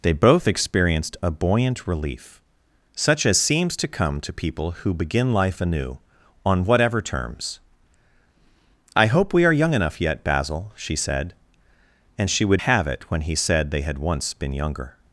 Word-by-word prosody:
They 85 - +2
both 165 - +5
experienced 85 -5 +1
a 85 - -1
buoyant 110 +10 0
relief, 75 -7 -7 0.5
such 150 0 +2
as 100 -6 +6
seems 170 +3 +2
to - - -1
come 75 -6 -3
to - - -9
people 80 +3 -5
who 95 +3 -4
begin 115 +10 0
life 95 -2 0
anew 75 -8 -4 0.5
on 95 -1 +2
whatever 120 -1 +3
terms. - - -7 1.4
"I 110 - +7
hope 180 - +2
we 175 -1 +6
are 165 - +7
young 155 +1 +3
enough 80 - -1
yet, - - -2
Basil," 75 +7 -2
she 80 - -6
said, 75 +2 -3 0.8
and 100 -2 -1
she 105 - +2
would 100 -3 +3
have 80 - +2
it - - -7
when 80 -2 -2
he 80 0 -5
said 80 -2 +1
they 75 -1 -3
had 75 -1 -6
once 80 0 -3
been 70 -1 -7
younger. 70 -3 -7
85 Hz, 170 wpm, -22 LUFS, 75-110 Hz, 1.4 s, I